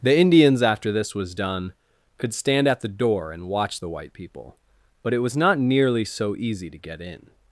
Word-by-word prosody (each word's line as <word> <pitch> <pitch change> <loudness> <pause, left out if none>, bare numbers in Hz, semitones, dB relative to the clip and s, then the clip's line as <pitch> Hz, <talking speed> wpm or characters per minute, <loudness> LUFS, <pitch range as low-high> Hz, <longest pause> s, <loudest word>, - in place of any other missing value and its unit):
The 135 +3 +5
Indians, 160 -7 +7
after 110 -1 +1
this 105 0 -3
was 95 -3 -7
done, 95 -1 -6 0.4
could 120 -3 -5
stand 140 +3 +1
at 130 - +1
the 115 - -7
door 100 -6 -2
and 85 +3 -14
watch 105 +1 -4
the 90 - -10
white 85 -1 -12
people, - - -18 0.4
but 115 - -2
it 120 - 0
was 125 +3 -3
not 180 +4 +3
nearly 130 -3 +2
so 105 0 -5
easy 100 -8 -7
to 80 - -20
get 80 +3 -14
in. 85 -1 -16
110 Hz, 210 wpm, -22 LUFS, 95-130 Hz, 0.4 s, Indians